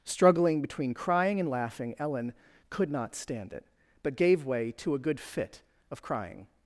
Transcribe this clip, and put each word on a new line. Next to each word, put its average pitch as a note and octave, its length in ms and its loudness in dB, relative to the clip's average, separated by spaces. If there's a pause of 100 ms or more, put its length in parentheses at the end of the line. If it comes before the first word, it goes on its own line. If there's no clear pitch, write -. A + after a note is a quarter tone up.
Struggling F3 580 4
between C#3 320 -2
crying F#3 460 2
and E3+ 100 0
laughing A#2+ 480 -4
Ellen C3 360 -2 (360)
could F#3 200 -2
not C3 260 -4
stand G#2+ 380 -8
it, C#2 120 -12 (380)
but C#3+ 120 -2
gave F3 300 6
way A#2+ 280 -2
to D3+ 220 -2
a C#3 40 -2
good C#3+ 200 0
fit - 420 -8 (280)
of - 120 -12
crying. G2 460 -8 (180)